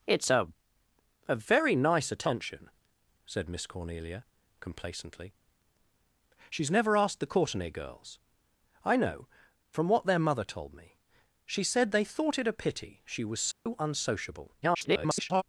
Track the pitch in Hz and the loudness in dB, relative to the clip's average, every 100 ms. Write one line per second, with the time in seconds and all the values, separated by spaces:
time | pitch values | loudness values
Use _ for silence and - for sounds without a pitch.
0 | - 165 - 127 85 - _ _ _ _ | 2 2 4 2 2 -8 _ _ _ _
1 | _ _ - 123 - 254 320 151 147 165 | _ _ -2 -2 4 4 4 4 4 4
2 | - 104 156 120 - - - _ _ _ | 0 -2 -2 -2 -6 -12 -20 _ _ _
3 | _ _ - 107 80 87 - 92 82 85 | _ _ -8 -6 -4 -6 -8 -8 -8 -8
4 | 82 92 - _ _ _ 92 85 90 - | -8 -10 -14 _ _ _ -12 -8 -10 -10
5 | 87 - 92 _ _ _ _ _ _ _ | -14 -14 -16 _ _ _ _ _ _ _
6 | _ _ _ _ - - 143 202 220 208 | _ _ _ _ -12 -4 2 2 4 4
7 | 202 - 143 190 160 104 85 80 69 60 | 2 -2 0 2 2 0 -4 -6 -10 -12
8 | - - _ _ _ _ _ _ - 254 | -18 -20 _ _ _ _ _ _ 0 2
9 | 123 76 - _ _ _ _ - 170 220 | 2 -2 -14 _ _ _ _ -2 2 4
10 | 185 180 160 127 98 - 71 82 85 _ | 4 2 4 0 -2 -8 -10 -14 -20 _
11 | _ _ _ _ - - 185 247 226 208 | _ _ _ _ -6 -2 0 2 2 2
12 | 208 - 311 277 220 214 151 - - - | 0 0 0 2 -2 0 -4 -4 -12 -18
13 | - - 107 110 - - - - 151 143 | -10 -6 -4 -2 -4 -4 -8 -4 -2 -2
14 | - 107 - - 69 _ 160 175 135 - | -2 -2 -4 -10 -16 _ 0 2 2 0
15 | 156 - - 185 | 2 -2 0 0